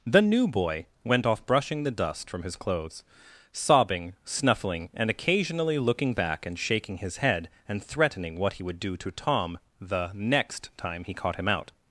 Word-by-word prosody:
The 195 - +8
new 225 +4 +5
boy 85 - -1 0.2
went 125 0 +3
off 110 -1 +1
brushing 145 +4 +2
the 140 - 0
dust 115 - -3
from 90 - -7
his 90 -1 -7
clothes, 80 -4 -5 0.5
sobbing, 90 -1 +4
snuffling, 95 -10 +1
and 115 0 +2
occasionally 165 - +1
looking 125 0 +1
back 80 -5 -1
and 85 0 -7
shaking 105 0 -1
his 90 0 -7
head 85 -1 +2 0.2
and 100 -1 -5
threatening 95 - 0
what 100 0 +1
he - - -11
would 90 -1 -7
do 95 -2 -4
to - - -8
Tom 85 0 -1 0.2
the 90 -2 -3
"next 120 +8 0
time 85 0 -6
he - - -8
caught - - -3
him - - -5
out." - - +1
100 Hz, 180 wpm, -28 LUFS, 85-135 Hz, 0.5 s, The